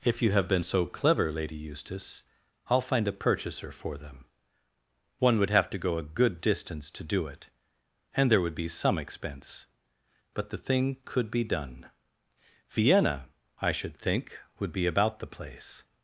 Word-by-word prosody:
"If 120 -1 +2
you 110 - +5
have 100 -2 +3
been 95 -3 +2
so 90 +1 +2
clever, 80 - +3
Lady 80 0 -4
Eustace, 75 +5 -7 0.4
I'll 125 +1 +4
find 130 -4 +1
a 100 -1 -4
purchaser - - 0
for 75 - -7
them. 70 -3 -16 0.9
One 125 -3 +5
would 100 -1 +3
have 105 -3 +5
to 95 - -3
go 85 -2 -1
a 75 -1 -7
good 115 -9 +3
distance 75 -2 -1
to - - -6
do 85 0 0
it, 70 - -14 0.6
and 135 -3 +4
there 100 - +7
would 85 -2 -2
be 85 0 -3
some 80 - +2
expense. 70 -1 -8 0.7
But 105 +1 -5
the 105 - -4
thing 130 0 0
could 120 -5 -1
be 120 +1 +1
done. 70 - -5 0.8
Vienna, 70 -3 +4 0.3
I - - +2
should - - -4
think, - - -2 0.2
would - - -3
be 90 -2 -1
about 105 +5 +2
the - - -8
place." - - -12
95 Hz, 170 wpm, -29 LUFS, 80-110 Hz, 0.9 s, there